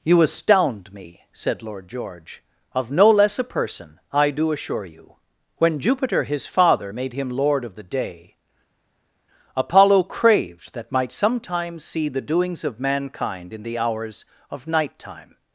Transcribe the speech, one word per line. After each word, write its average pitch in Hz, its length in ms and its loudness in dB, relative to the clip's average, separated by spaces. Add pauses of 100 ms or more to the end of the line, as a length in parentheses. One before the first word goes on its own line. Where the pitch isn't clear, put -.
"You 170 200 6
astound 139 680 2
me," 90 300 -16 (100)
said 113 300 -4
Lord 104 260 -12
George. 95 560 -12 (300)
"Of 127 180 -4
no 190 200 8
less 208 260 4
a 254 60 -2
person, 92 560 -6 (120)
I 147 200 2
do 156 200 0
assure 127 340 -4
you. 80 320 -20 (400)
When 160 220 2
Jupiter, 196 440 0
his 135 240 -4
father, 131 440 2
made 120 260 -8
him 135 160 -6
lord 135 340 0
of 104 100 -12
the 110 80 -16
day, 95 540 -8 (1200)
Apollo 190 480 4
craved 135 680 0
that 117 200 -10
might 131 200 -2
sometimes 175 720 -4
see 156 260 -2
the 131 120 -4
doings 175 420 -2
of 117 160 -6
mankind 127 760 -6
in 107 100 -12
the 117 160 -6
hours 113 460 -4 (260)
of 139 160 -10
night 160 320 -4
time. 82 360 -16 (200)